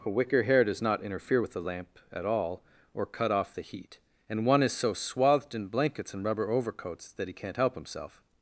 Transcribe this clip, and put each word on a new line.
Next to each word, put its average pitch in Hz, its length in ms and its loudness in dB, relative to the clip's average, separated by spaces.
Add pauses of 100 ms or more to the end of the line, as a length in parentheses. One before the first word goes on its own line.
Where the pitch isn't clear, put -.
A 113 60 -2
wicker 123 340 2
hair 127 200 6
does 104 180 0
not 110 220 0
interfere 104 380 0
with 110 140 -2
the 92 80 -4
lamp 90 380 -8 (140)
at 87 120 -6
all, 92 380 -2 (320)
or 104 120 -2
cut 110 260 -2
off 98 220 0
the 87 80 -8
heat, - 360 -14 (300)
and 110 180 -2
one 139 160 6
is 127 100 2
so 110 220 0
swathed 135 600 2
in 107 140 -6
blankets 120 460 -2
and 98 100 -6
rubber 107 260 0
overcoats 113 640 -4
that 92 160 -6
he 92 60 -10
can't 95 220 -8
help 127 180 0
himself. 76 480 -12 (200)